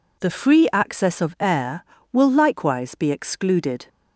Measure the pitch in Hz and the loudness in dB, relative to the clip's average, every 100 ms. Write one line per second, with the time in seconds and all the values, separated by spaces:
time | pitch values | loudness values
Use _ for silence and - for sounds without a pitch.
0 | _ _ 180 - 262 311 320 196 - - | _ _ -6 -2 4 4 4 0 -4 -2
1 | 185 - 160 - 196 156 123 160 _ _ | -2 -2 -6 -2 -2 0 -2 -10 _ _
2 | _ 247 277 269 302 - 160 127 123 - | _ 2 4 4 2 0 -2 -2 -6 -4
3 | 147 143 - - 190 180 147 123 - _ | -4 -4 -8 -6 0 0 -2 -8 -12 _
4 | _ | _